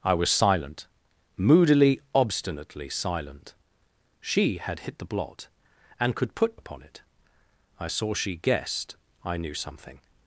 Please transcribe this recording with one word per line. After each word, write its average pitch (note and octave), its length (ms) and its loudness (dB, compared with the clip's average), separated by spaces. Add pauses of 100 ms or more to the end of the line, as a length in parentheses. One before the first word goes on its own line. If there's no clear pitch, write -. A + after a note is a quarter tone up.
I F#2 120 4
was E2+ 160 2
silent, F2 560 0 (500)
moodily, C#3+ 600 6 (160)
obstinately D#2+ 760 -2
silent. D2 640 -6 (680)
She D3 380 0
had E2+ 220 -6
hit - 180 -12
the - 80 -10
blot, F2+ 420 -6 (520)
and B2 160 0
could - 180 -4
put - 240 0
upon - 260 -16
it. - 200 -20 (800)
I E2+ 80 -4
saw G#2+ 260 -2
she F#2 240 -4
guessed - 580 -2 (300)
I F2 100 -2
knew D#2+ 180 -6
something. C#2+ 460 -14 (260)